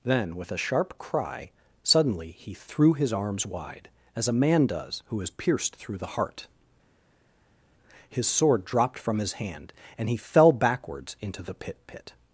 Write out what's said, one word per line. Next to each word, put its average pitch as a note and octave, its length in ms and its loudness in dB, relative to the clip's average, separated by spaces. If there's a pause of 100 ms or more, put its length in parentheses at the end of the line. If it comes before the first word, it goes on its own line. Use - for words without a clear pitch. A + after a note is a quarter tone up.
Then, A2+ 320 0
with F2+ 160 -10
a F#2 60 -4
sharp C#3+ 400 -2
cry, - 540 -6 (320)
suddenly G2 480 2
he - 240 -16
threw - 380 4
his C#3 200 0
arms G2+ 320 -2
wide, F2+ 460 -10 (260)
as A2+ 140 -2
a A#2 40 0
man D3 320 4
does E2 420 -6
who A2 120 -6
is F#2 100 -6
pierced - 460 -2
through G2+ 220 -10
the - 180 -10
heart; - 320 -6 (1600)
his - 200 -2
sword C3 340 4
dropped B2 340 0
from G#2+ 220 -2
his G2+ 140 -2
hand, D#2+ 400 -10 (240)
and A2+ 120 -4
he A#2 60 0
fell D#3 380 6
backwards A2 680 -2
into G2 240 -10
the F#2 120 -10
pit - 300 -12
pit. - 280 -18 (200)